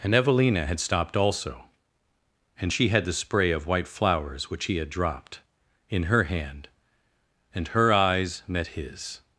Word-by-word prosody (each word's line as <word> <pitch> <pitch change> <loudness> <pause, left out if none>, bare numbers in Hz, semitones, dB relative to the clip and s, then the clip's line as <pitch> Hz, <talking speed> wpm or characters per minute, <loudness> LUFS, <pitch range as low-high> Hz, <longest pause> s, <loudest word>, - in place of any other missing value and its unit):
And 100 +3 +2
Evelina 125 - +4
had 85 +2 -4
stopped - - -1
also, 100 0 -1 0.9
and 90 -2 -2
she - - +3
had 105 -2 +3
the 90 -1 -4
spray 90 0 +1
of 80 0 -3
white 90 -1 0
flowers 75 -9 -1
which - - -5
he - - -2
had 80 -3 -5
dropped, 80 -4 -5 0.5
in 90 - -1
her 115 +5 +4
hand, 75 -6 -7 0.8
and 85 - -6
her 115 0 +4
eyes 95 -2 +3
met 90 -3 -3
his. - - -10
90 Hz, 160 wpm, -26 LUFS, 80-100 Hz, 0.9 s, Evelina